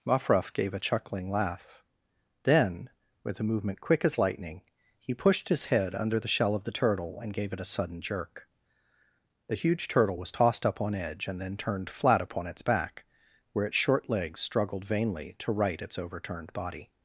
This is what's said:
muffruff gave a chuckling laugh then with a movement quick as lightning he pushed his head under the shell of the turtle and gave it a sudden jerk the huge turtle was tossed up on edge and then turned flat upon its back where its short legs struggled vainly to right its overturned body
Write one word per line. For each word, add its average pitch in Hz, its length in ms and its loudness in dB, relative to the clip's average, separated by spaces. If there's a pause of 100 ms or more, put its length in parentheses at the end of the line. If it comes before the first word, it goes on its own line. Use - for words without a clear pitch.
muffruff 120 460 4
gave 101 200 0
a 98 60 -4
chuckling 95 500 -2
laugh 98 540 -2 (600)
then 120 460 4 (340)
with - 160 -4
a 113 40 0
movement 107 380 0
quick - 220 2
as 160 140 2
lightning 90 460 0 (340)
he - 160 -6
pushed - 360 2
his 170 160 2
head 95 280 2
under 110 260 0
the 104 80 -4
shell 107 280 2
of 101 80 -4
the 117 80 -6
turtle 92 480 0
and 104 140 -6
gave 101 200 -4
it 95 60 -8
a 95 60 -6
sudden 85 360 -2
jerk - 460 -6 (1000)
the 113 80 -2
huge 170 320 0
turtle 98 300 4
was 90 160 -4
tossed - 360 4
up 101 140 0
on 104 140 -2
edge 87 340 -6
and 92 140 -6
then 95 160 -6
turned 95 320 -4
flat 117 320 4
upon 87 240 -4
its 85 160 -8
back 92 440 -2 (480)
where 104 120 0
its 107 100 -6
short - 320 2
legs 90 320 -2
struggled 98 460 -2
vainly 98 520 -2
to - 140 -2
right 98 280 0
its - 180 -6
overturned 87 540 -8
body 87 380 -8 (160)